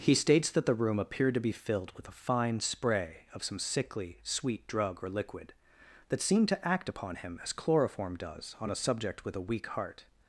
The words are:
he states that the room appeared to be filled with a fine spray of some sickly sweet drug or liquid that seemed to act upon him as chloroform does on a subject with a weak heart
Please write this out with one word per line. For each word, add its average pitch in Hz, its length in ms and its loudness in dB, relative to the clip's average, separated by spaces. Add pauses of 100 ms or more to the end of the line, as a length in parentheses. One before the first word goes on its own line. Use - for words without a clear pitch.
he 143 140 6
states 156 340 4
that - 160 0
the 135 80 4
room 110 240 2
appeared 127 380 2
to 123 40 2
be 117 120 0
filled 98 400 -2
with - 160 -16
a - 40 -12
fine 117 480 0
spray 101 760 0
of - 80 -8
some 101 160 -6
sickly 98 640 -4
sweet - 420 -2
drug 101 380 -2
or 95 80 -4
liquid 98 420 -6 (560)
that 131 100 0
seemed 208 300 6
to - 180 0
act 180 220 0
upon 95 280 -6
him 87 280 -10
as - 80 -8
chloroform 107 640 0
does - 460 -10
on 107 80 -4
a 98 60 -2
subject 110 500 -2
with 98 100 -6
a 95 60 -4
weak 107 260 -4
heart - 380 -8 (220)